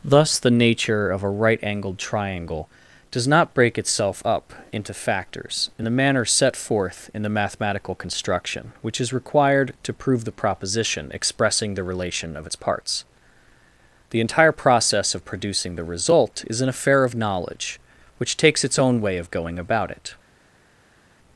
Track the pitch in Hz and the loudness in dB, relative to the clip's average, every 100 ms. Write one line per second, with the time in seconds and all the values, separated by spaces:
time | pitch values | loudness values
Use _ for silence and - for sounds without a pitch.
0 | - 143 156 - 135 120 117 113 - 107 | 6 6 6 2 4 6 4 4 0 0
1 | 98 95 98 101 110 113 104 104 98 95 | 0 0 -2 2 2 2 -2 -4 -6 -8
2 | - 110 98 92 85 80 76 - - - | -4 -4 -4 -6 -6 -8 -8 -18 -20 -20
3 | _ 131 120 156 165 - 120 110 - - | _ -4 2 4 4 4 4 2 -4 0
4 | 101 92 117 98 - - - 113 104 104 | 0 0 -2 -2 -4 -20 -8 -8 -8 -6
5 | - 98 90 - - - - - 113 123 | -2 -2 -4 -14 -10 -6 -8 -4 -2 2
6 | 139 135 110 - 135 - - 110 92 - | 2 2 2 2 2 0 -2 0 0 -6
7 | - 107 107 107 101 - 107 101 - 92 | -12 -6 -2 0 -2 -2 -4 -2 -6 -8
8 | 90 - - 90 - - 117 - 117 - | -6 -6 -2 -2 -2 -10 -12 -10 -8 -4
9 | 120 127 - 151 139 139 127 - - 107 | -4 -4 0 2 4 4 0 -4 -10 -4
10 | - 127 110 - 107 95 95 110 110 - | 0 0 -2 -2 -2 -2 -4 -2 -2 -4
11 | 73 92 - - 110 - 107 98 90 90 | -8 -6 -6 0 0 2 -2 -4 -4 -4
12 | 90 - 85 76 80 - - - - - | -4 -6 -8 -10 -10 -6 -4 -4 -6 -8
13 | - _ _ _ _ _ _ _ _ _ | -10 _ _ _ _ _ _ _ _ _
14 | _ 113 113 - 160 151 139 120 - 104 | _ -2 0 4 4 4 4 4 4 0
15 | - 92 - 95 101 95 90 87 82 85 | -2 -6 -8 -8 -4 -4 -6 -8 -8 -4
16 | 87 165 110 - - 113 131 - - 139 | 4 4 4 -2 -8 -2 -2 0 2 4
17 | 131 117 107 95 - - - - _ _ | 2 0 -2 -2 -4 -8 -10 -10 _ _
18 | - _ 123 - 156 151 135 - 131 120 | -20 _ -6 4 4 4 0 2 4 4
19 | 104 90 85 92 85 85 90 113 87 - | 0 -2 -4 -4 -4 -6 -2 -2 -2 -8
20 | - - _ _ _ _ _ _ _ _ | -16 -18 _ _ _ _ _ _ _ _
21 | _ _ _ | _ _ _